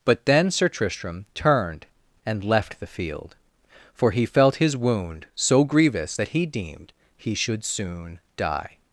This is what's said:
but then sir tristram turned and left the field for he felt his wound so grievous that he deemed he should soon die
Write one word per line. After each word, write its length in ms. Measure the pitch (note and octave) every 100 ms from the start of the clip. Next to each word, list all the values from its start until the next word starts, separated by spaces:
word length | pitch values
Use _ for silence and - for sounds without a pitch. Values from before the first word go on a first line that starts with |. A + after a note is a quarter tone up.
but 220 | - A#2
then 240 | - D3 F#3
sir 180 | - F3+
tristram 580 | - G2 - F#2 E2+ G#2+
turned 500 | - D#3 C3+ F2 D#2+ - _ _ _
and 180 | - G#2+
left 360 | G2 A2 - -
the 80 | -
field 480 | - E2+ D2 - _ _ _ _ - -
for 160 | - A#2+
he 140 | A2+
felt 300 | A#2 C#3+ C3+
his 220 | - D#3+ C3+
wound 500 | A#2+ A2 F2 D#2 -
so 280 | - - C3
grievous 540 | C#3+ D3+ D#3+ G2+ D2+
that 140 | - G#2
he 160 | D#3+
deemed 480 | E3+ B2 E2+ D2+ D#2 _ _ _
he 180 | A2
should 300 | G#2 - A2
soon 560 | - - F#2 E2+ E2+ E2+ _ -
die 420 | F2 D2 E2 _ _